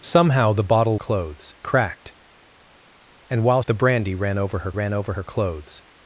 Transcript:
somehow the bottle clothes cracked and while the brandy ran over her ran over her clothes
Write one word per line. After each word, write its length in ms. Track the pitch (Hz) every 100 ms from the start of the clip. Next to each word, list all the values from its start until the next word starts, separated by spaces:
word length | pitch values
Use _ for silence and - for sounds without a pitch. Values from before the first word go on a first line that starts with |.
somehow 500 | - 175 170 135 110
the 100 | 104
bottle 340 | 95 113 113
clothes 600 | 107 - 104 80 76 - -
cracked 540 | - 131 101 - - - _ _ _ _ _ _ - _ _ _ _
and 140 | 120
while 180 | 113 127 120
the 80 | 107
brandy 400 | 127 123 98 92
ran 240 | 101 98
over 200 | 98 92
her 120 | 92
ran 240 | 101 104
over 200 | 104 104
her 120 | 98
clothes 600 | 92 - 98 80 76 - - _